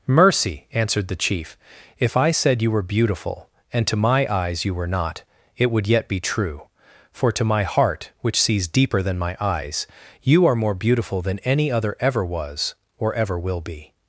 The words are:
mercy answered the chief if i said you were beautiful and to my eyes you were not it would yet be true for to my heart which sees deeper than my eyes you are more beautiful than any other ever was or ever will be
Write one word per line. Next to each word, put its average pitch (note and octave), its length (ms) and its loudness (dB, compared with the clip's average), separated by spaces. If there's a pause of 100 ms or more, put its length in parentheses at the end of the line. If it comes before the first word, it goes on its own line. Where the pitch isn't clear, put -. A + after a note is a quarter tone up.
mercy C3+ 640 4
answered A2 340 0
the F#2 80 -4
chief - 400 -4 (440)
if A#2+ 180 0
i D3 140 4
said C3 320 0
you A2+ 100 2
were G#2+ 100 0
beautiful F#2+ 640 -2 (240)
and A#2+ 140 0
to - 100 0
my B2 360 2
eyes F2 320 -2
you G2 100 -2
were F2 140 -4
not F2 360 -4 (340)
it B2 120 2
would A2 160 0
yet A2+ 220 2
be F#2+ 120 -2
true E2 480 -4 (440)
for A#2+ 200 0
to - 120 0
my G#2+ 200 2
heart G2+ 460 0 (120)
which A2+ 180 -2
sees G2 280 0
deeper B2+ 340 2
than F#2 160 -2
my F2 220 -4
eyes E2+ 460 -4 (360)
you E3 240 4
are B2+ 100 4
more G#2+ 180 0
beautiful G#2 480 0
than F#2+ 180 -2
any D3 300 0
other A2 300 -2
ever B2 240 0
was D#2 500 -6 (240)
or A2 160 -2
ever G2 240 -2
will F2+ 220 -4
be D#2 320 -12 (160)